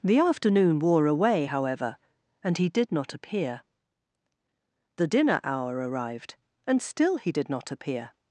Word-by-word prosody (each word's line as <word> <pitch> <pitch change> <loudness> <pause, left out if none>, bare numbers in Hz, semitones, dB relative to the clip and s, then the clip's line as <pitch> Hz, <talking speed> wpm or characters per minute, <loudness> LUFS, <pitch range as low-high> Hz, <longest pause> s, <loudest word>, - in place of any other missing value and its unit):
The 205 +5 +5
afternoon 200 - +4
wore 165 -1 +4
away, 160 +3 +3
however, 130 -4 -3 0.4
and 180 -3 -1
he 180 -1 +2
did 235 +6 0
not 145 -5 -3
appear. 170 - -5 1.3
The 170 -1 +1
dinner 285 - +3
hour 130 -2 -4
arrived, 125 -2 -6 0.3
and 260 0 +3
still 335 +7 +1
he 180 - -3
did 145 -3 -3
not 135 -1 -6
appear. 125 -4 -7
160 Hz, 145 wpm, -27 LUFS, 130-210 Hz, 1.3 s, The